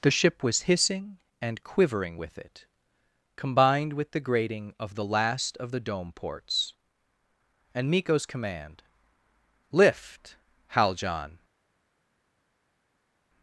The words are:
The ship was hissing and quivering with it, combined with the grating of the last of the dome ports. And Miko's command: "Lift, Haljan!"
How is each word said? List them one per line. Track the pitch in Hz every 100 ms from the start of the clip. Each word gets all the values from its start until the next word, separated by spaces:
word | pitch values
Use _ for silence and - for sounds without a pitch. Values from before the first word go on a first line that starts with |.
The | 143
ship | - 175 -
was | 120 -
hissing | - 175 - 190 202 196 _ _
and | 117 113
quivering | - - 175 107 87
with | 85 80 -
it, | - - - _ _ _ _ _ _
combined | - 139 127 131 139 151
with | 147 147
the | 160
grating | 131 120 110 107 104 -
of | 110
the | 101
last | 101 107 113 127 - -
of | 123
the | 127
dome | 113 98 87
ports. | - 87 71 - 98 - _ _ _ _ _ _ _ _ _ _
And | 123 131
Miko's | 180 - 151
command: | - 131 107 85 73 78 _ _ _ _ _ _ _ _ _
"Lift, | 151 196 - - - - - _ _ _
Haljan!" | 123 104 92 98 82 73 85 _ _ _ _ _ _ _ _ _ _ _ _ _ _ _ _ _ _ _ _